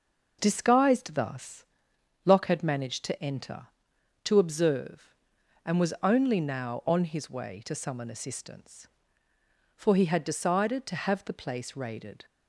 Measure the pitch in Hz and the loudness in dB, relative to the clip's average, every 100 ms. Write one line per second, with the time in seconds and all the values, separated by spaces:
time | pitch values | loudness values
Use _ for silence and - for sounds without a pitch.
0 | _ _ _ _ 214 - - 247 277 240 | _ _ _ _ 0 2 4 6 6 2
1 | - 151 110 127 - - _ _ _ _ | 0 -6 -4 -8 -14 -20 _ _ _ _
2 | _ _ 175 190 - 175 165 139 131 - | _ _ 4 4 4 0 0 -2 -4 -8
3 | - - 143 135 - - - _ _ _ | -6 -6 -4 -6 -8 -12 -14 _ _ _
4 | _ _ - 208 170 151 165 135 131 - | _ _ 4 4 4 2 2 0 -6 -16
5 | _ _ _ _ _ _ - 175 170 - | _ _ _ _ _ _ -2 0 0 0
6 | 190 247 269 202 147 131 123 120 - 175 | 2 4 2 0 -2 -4 -4 -4 0 0
7 | 170 156 - 127 117 95 - 156 - 123 | 0 -4 -6 -8 -8 -10 -10 -8 -6 -8
8 | 120 110 135 - - - - - - _ | -10 -10 -10 -12 -14 -18 -20 -20 -20 _
9 | _ _ _ _ _ _ _ _ 220 190 | _ _ _ _ _ _ _ _ 2 4
10 | 175 170 151 151 180 180 214 262 - 165 | 4 2 -2 -2 0 2 0 -4 -6 -4
11 | - 196 - 196 - 123 120 139 120 110 | -2 -2 -4 -10 -8 -8 -8 -8 -8 -8
12 | 104 - - _ | -12 -18 -20 _